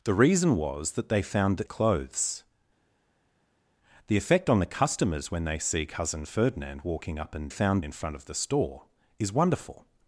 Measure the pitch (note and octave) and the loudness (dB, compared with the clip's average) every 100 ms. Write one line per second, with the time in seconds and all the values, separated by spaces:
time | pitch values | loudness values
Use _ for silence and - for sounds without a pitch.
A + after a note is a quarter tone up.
0 | - F#2+ C#3 F#3+ F3 F#2+ D2+ C#2+ D#2 - | 2 6 6 6 4 2 0 -4 -4 -6
1 | - G#2+ F#2 G#2 G2 F#2 - - A2 F2 | 0 0 2 2 2 0 -4 0 2 2
2 | C2+ - - - _ _ _ _ _ _ | -2 -4 -6 -6 _ _ _ _ _ _
3 | _ _ _ _ _ _ _ _ _ - | _ _ _ _ _ _ _ _ _ -20
4 | - G#2+ - F#3 F#3 A2 F2 - C#3 - | 0 0 4 2 6 4 2 0 0 2
5 | G#2 D2+ - E2+ D#2+ D#2 - E2 D2+ - | 0 0 -4 -4 -2 -2 -2 -2 -4 -4
6 | E2 D#2 D2+ - B2 - C#2+ C#2 F2 D#2+ | -6 -6 -6 0 0 0 -10 -8 -6 -6
7 | - D#2 D#2 D#2 D2 - G2+ G2 D2+ - | -6 -8 -8 -8 -10 0 2 2 -2 -8
8 | D#2+ C#2+ - D2+ - C#3+ D#2+ C2+ - _ | -10 -10 -10 -10 -2 -2 -2 -8 -20 _
9 | _ _ G2+ A2+ F3+ D3 - - _ _ | _ _ -4 0 0 0 -4 -18 _ _